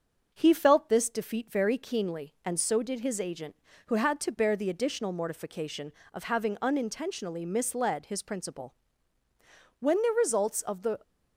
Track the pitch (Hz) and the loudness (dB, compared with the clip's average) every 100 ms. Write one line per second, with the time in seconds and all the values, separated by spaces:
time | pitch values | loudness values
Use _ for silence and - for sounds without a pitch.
0 | _ _ _ - 320 320 277 294 - 226 | _ _ _ 4 4 6 6 6 6 2
1 | 233 220 - - - 202 202 269 - 233 | 2 -6 -6 -8 -2 0 2 0 -2 -2
2 | 190 165 147 _ 185 170 - 226 233 254 | -2 -4 -10 _ -4 -2 2 0 0 -4
3 | 254 208 180 165 151 - _ - - 220 | -2 -2 -4 -6 -10 -14 _ -20 -2 0
4 | 285 294 - 233 214 208 196 175 269 - | 2 0 -4 0 2 2 -2 -2 -2 -2
5 | 202 175 165 160 160 - 151 - 147 - | -6 -4 -6 -6 -10 -8 -8 -8 -12 -14
6 | - 180 - 233 214 202 254 285 226 - | -16 -14 -2 0 0 0 0 0 -2 -4
7 | 330 - 185 170 170 208 254 294 233 151 | -6 -6 -8 -6 -2 -2 -2 0 -2 -2
8 | - 196 - 196 170 143 127 _ _ _ | -6 -8 -6 -8 -8 -12 -14 _ _ _
9 | _ _ _ _ _ - _ _ 262 370 | _ _ _ _ _ -20 _ _ 0 2
10 | 466 427 233 214 214 - - 190 226 208 | 4 2 2 2 0 -2 -6 -4 -2 -4
11 | _ _ _ | _ _ _